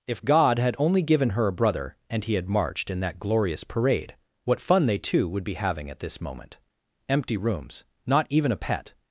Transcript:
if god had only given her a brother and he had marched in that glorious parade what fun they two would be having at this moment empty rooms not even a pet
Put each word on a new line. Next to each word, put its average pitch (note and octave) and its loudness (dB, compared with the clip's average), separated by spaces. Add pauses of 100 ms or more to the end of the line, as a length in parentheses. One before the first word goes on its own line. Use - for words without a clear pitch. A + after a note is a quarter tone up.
if A#2+ -6
god C#3 4
had B2 2
only F3+ 2
given C#3 4
her G#2+ 2
a F#2+ 0
brother F2 0 (140)
and A#2 -2
he A2+ -2
had F#2 0
marched G2 -2
in F#2 -4
that F2+ -4
glorious G2+ 0
parade A#2 -2 (280)
what B2 0
fun F3+ 4
they G#2+ 2
two A2 0
would F#2 -4
be F#2 -6
having D#2+ -4
at C2+ -12
this - -6
moment C2+ -10 (500)
empty C3 0
rooms F2+ -4 (220)
not C#3 2
even D3 2
a G2 0
pet - -6 (160)